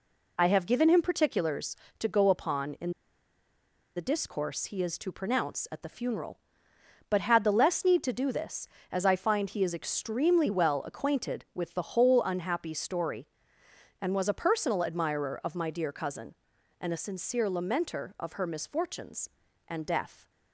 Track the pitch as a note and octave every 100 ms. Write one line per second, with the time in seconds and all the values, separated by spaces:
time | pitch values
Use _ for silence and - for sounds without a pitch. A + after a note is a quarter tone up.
0 | _ _ _ - F3 G3 F3 A#3+ D#4+ F4
1 | E4 - D4+ G3 D#3+ D3 - - - _
2 | G#3+ G3+ G3 F3+ F3 C#3+ C#3 - F3 -
3 | _ _ _ _ _ _ _ _ _ F3
4 | E3 D#4 - - D3+ - - G3 F3+ -
5 | G3 - G3 B3 D3 - - D#3 D#3+ -
6 | B3 G#3 G#2+ - _ _ _ _ _ _
7 | _ G3+ F#3 A#3 G#3 G3+ C4+ - F#4 F4+
8 | C4+ G#3+ C#4 D#3 - - - - _ F3+
9 | F#3+ F#3+ A3 G#3 G3+ G#3 F#3 E3 - -
10 | - A3 D#4+ F4 C#4+ F#3 E3 C#3+ - -
11 | C#4+ C#4+ - B2+ - - F3 - - A#3
12 | B3+ B3+ - F#3 E3+ F3 D#3+ D#3 - F3+
13 | E3 A2+ D3+ _ _ _ _ - _ _
14 | F#3 G3 F#3+ F#3+ E4+ A4 D4 F#3+ E3+ E3+
15 | D#3+ D3+ C#3 C3+ E3+ E3+ D#3+ D#3+ D3+ -
16 | D3+ - A2+ - _ _ _ _ F3 E3
17 | - F#3 - A#3+ G#3+ F3+ F3+ C4 F4 C#3
18 | C#3 - E3 - F3 D#3 - D4 F4 -
19 | G#2+ - - _ _ _ _ E3 D#3 E3
20 | - - _ _ _